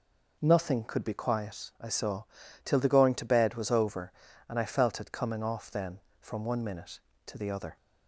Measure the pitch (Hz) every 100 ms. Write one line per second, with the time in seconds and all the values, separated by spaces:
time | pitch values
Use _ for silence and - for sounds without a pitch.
0 | _ _ _ _ 151 165 - 123 110 127
1 | 110 101 - 110 107 - - _ 113 -
2 | 110 98 - - - - - 139 127 135
3 | 131 123 113 120 110 117 107 117 107 95
4 | 90 _ - - - 120 113 - 123 -
5 | 107 - 117 110 110 113 - 107 95 98
6 | _ _ - 110 110 120 113 87 85 -
7 | _ _ - 113 101 98 80 - _ _